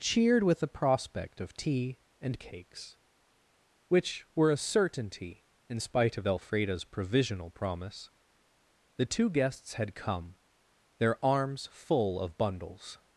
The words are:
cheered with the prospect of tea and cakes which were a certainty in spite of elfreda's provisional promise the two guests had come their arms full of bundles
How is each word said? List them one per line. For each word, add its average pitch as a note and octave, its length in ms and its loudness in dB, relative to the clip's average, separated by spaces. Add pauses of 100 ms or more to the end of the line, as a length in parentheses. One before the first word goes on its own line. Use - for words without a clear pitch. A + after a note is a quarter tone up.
cheered A#3 420 4
with F3 200 4
the D#3 60 -2
prospect - 720 0
of - 120 -8
tea B2+ 460 -2 (220)
and C3 180 -4
cakes - 580 -16 (920)
which - 440 0
were D#3 160 4
a D3 60 4
certainty B2 880 -2 (220)
in A#2 140 -6
spite A#2 380 0
of G2+ 100 -2
elfreda's G2 560 0
provisional G2 640 -2
promise F2+ 640 -8 (840)
the B2+ 100 0
two A#3 200 2
guests C3+ 460 -2
had G#2 220 -4
come F2 400 -6 (640)
their A2+ 260 2
arms C#3 400 0
full G2+ 540 0
of F2+ 180 -4
bundles F#2 600 -4 (160)